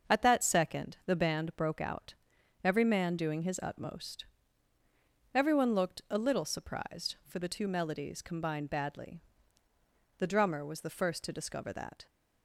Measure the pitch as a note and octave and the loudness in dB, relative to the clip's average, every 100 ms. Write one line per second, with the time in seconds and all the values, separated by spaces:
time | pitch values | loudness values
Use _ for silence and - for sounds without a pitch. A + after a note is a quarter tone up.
0 | _ A3 B3 A#3+ - - D#3 - C#3+ - | _ 4 6 6 4 4 4 -2 -6 -8
1 | - F3 E3 D#3 D#3+ - D#3+ D#3+ - - | -2 2 4 2 -2 -2 -2 0 -4 -6
2 | - - _ _ _ _ F#3 G3 A#3 G3+ | -12 -20 _ _ _ _ 2 4 4 4
3 | F3 F3 D#3+ D#3 E3+ F#3 - - - - | 2 0 0 0 -2 -2 -6 -6 -10 -8
4 | - - - _ _ _ _ _ _ _ | -12 -14 -18 _ _ _ _ _ _ _
5 | _ _ _ B3+ C#4+ D4 B3 G#3 F#3 - | _ _ _ 2 4 4 4 4 2 -2
6 | _ G#3 A#3+ A#3 D#3 - - - - - | _ 0 2 0 -2 -6 -6 -8 -8 -8
7 | - - - F#3 F3 - G3+ F3+ D#3+ D3+ | -8 -8 -10 -8 -6 -4 -2 0 -2 -4
8 | C#3+ - - E3+ D#3+ D3+ D3 D3+ C#3+ - | -6 -10 -8 -4 -2 -2 -2 -2 -4 -6
9 | - E3+ _ _ _ _ _ _ _ _ | -14 -16 _ _ _ _ _ _ _ _
10 | _ _ F3+ G3+ G3+ D3+ D3 D#3+ D#3+ - | _ _ 0 2 2 0 -8 -8 -10 -2
11 | F3+ D#3+ - D#3+ - C#3 - - - - | -2 -2 -8 -8 -8 -8 -8 -8 -10 -12
12 | - _ _ _ | -20 _ _ _